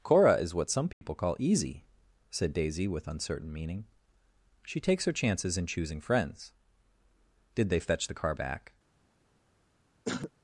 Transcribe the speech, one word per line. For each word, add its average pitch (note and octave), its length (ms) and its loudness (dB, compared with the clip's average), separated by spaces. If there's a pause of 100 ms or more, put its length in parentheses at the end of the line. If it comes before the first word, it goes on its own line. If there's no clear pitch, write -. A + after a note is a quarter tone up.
"Cora D#3+ 340 8
is E2+ 180 -2
what D#2+ 160 0
some D3 180 0
people - 240 -10
call F2 240 0
'easy,'" A#2+ 480 0 (460)
said E2 220 -2
Daisy D#2+ 340 0
with F2 200 -4
uncertain D#2+ 460 -6
meaning. E2 320 -6 (800)
"She - 140 -8
takes F#3 260 2
her E3+ 80 0
chances F#2+ 440 0
in F2 100 -2
choosing D#2 340 -4
friends." - 520 0 (1000)
"Did A2 160 0
they F2 100 4
fetch - 300 -2
the - 60 -10
car D#2 200 -2
back?" C2+ 420 -8 (1700)